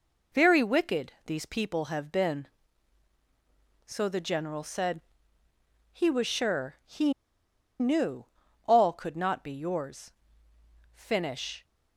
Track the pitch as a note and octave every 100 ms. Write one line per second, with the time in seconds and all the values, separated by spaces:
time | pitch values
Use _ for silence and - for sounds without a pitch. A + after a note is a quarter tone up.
0 | _ _ _ - F4 E4 A3 C#4 E4+ E3
1 | C3+ - - D#3 - A3+ G#3 E3 D3 D#3
2 | D3 F#3+ F#3 C#3+ C3+ _ _ _ _ _
3 | _ _ _ _ _ _ _ _ - -
4 | G#3 F#3 E3+ E3 D#3 D3+ D3+ - F3+ E3+
5 | _ _ _ _ _ _ _ _ _ -
6 | E4+ B3+ A3+ - A3+ E3 C3 - _ -
7 | D4+ - _ _ _ _ _ - B3 D#4+
8 | G3+ B2 - _ _ _ - A#3 F#3 -
9 | E3+ D#3 F#3 F3 D3 C#3 E3 F3+ C#3 -
10 | - _ _ - - _ - - - -
11 | - G#3 D#3+ B2 - - _ _ _